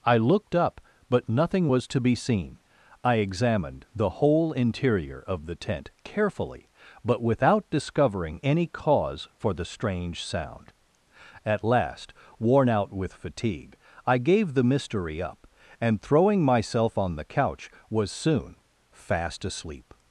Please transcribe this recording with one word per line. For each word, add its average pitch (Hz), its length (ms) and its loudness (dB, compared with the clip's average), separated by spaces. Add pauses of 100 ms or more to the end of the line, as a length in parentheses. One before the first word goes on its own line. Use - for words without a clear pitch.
I 120 140 4
looked 139 380 2
up, 170 260 0 (300)
but 165 180 0
nothing 160 400 2
was 127 220 0
to 135 120 -2
be 120 140 2
seen. 90 460 -2 (420)
I 120 140 2
examined 95 760 -2
the 101 260 -2
whole 156 320 2
interior 110 760 -2
of 82 200 -6
the 85 100 -8
tent - 340 -8 (140)
carefully, 170 640 -6 (360)
but 117 180 0
without 135 460 2
discovering 98 720 -2
any 160 240 2
cause 82 640 -2 (100)
for 101 160 -2
the 85 100 -6
strange 87 580 -4
sound. - 500 -8 (760)
At 107 180 0
last, 107 480 -2 (260)
worn 127 300 4
out 104 240 0
with 95 200 -6
fatigue, - 640 -8 (300)
I 127 120 2
gave 175 340 2
the 127 120 4
mystery 92 580 -2
up, - 240 -10 (340)
and 113 220 0
throwing 185 420 4
myself 117 540 2
on 87 180 -2
the 78 80 -8
couch 107 460 -4 (180)
was 107 240 -2
soon - 440 -2 (360)
fast 85 540 -4
asleep. 73 480 -12 (160)